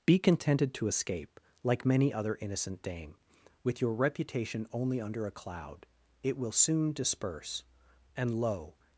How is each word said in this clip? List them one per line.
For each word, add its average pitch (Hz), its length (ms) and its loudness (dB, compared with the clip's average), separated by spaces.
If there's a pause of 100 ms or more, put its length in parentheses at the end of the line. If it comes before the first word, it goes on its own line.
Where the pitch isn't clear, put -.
Be 180 140 8
contented 147 560 4
to 110 120 -2
escape, - 520 -4 (240)
like 123 220 0
many 131 280 4
other 107 280 -2
innocent 98 400 -6
dame, 80 340 -10 (480)
with 120 180 -2
your 120 120 0
reputation 117 760 -4
only 127 280 -2
under 107 260 -6
a 101 60 -6
cloud: 82 540 -12 (380)
it 131 140 -2
will 120 140 -4
soon 156 400 4
disperse; - 720 -6 (520)
and 123 180 0
lo! 104 420 -4 (220)